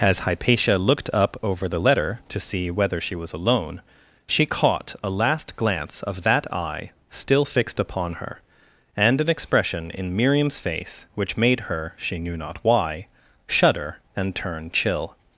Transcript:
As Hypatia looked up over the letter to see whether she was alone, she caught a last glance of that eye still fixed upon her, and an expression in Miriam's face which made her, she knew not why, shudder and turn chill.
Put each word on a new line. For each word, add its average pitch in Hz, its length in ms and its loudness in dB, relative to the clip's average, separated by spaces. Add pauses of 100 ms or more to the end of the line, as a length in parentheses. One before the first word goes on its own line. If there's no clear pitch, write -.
As 98 200 4
Hypatia 101 580 2
looked 107 340 2
up 101 300 2
over 92 260 -2
the 85 80 -2
letter 95 520 2
to 101 100 -6
see 90 320 -2
whether 95 280 0
she - 140 -6
was 82 200 -8
alone, 90 500 0 (420)
she - 220 2
caught - 560 0
a 98 80 -2
last 120 440 0
glance 92 460 -2
of 95 220 -6
that 117 280 2
eye 82 380 -4 (220)
still 139 340 2
fixed - 340 -2
upon 87 360 -4
her, - 260 -10 (560)
and 120 240 4
an 156 80 0
expression 92 640 0
in 92 240 -4
Miriam's 143 440 2
face - 480 -6 (100)
which 101 200 -2
made 123 320 2
her, 80 300 -6
she - 200 -6
knew 85 200 -4
not 78 260 -8
why, 90 440 2 (380)
shudder 82 540 0 (160)
and 95 220 -2
turn 82 340 -6
chill. 82 460 -2 (200)